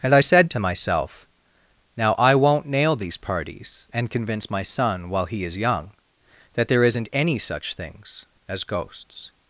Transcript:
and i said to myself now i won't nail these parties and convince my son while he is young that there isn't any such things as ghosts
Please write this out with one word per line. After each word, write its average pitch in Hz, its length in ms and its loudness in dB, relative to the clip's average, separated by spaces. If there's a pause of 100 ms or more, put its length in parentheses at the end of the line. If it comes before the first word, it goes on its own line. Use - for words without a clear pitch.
and 135 120 4
i 139 60 8
said 175 320 6
to 120 80 -4
myself 90 680 0 (720)
now 107 200 2
i 127 160 6
won't 143 320 2
nail 143 300 0
these 95 220 -6
parties - 760 -8
and 117 160 -4
convince 110 400 -2
my 98 120 -2
son 95 480 0
while 92 160 0
he 98 180 -6
is 87 120 -6
young 101 360 -2 (600)
that 117 140 0
there 123 160 4
isn't 120 280 2
any 147 260 0
such - 360 -4
things - 520 -12 (220)
as 95 160 -4
ghosts - 680 -8 (180)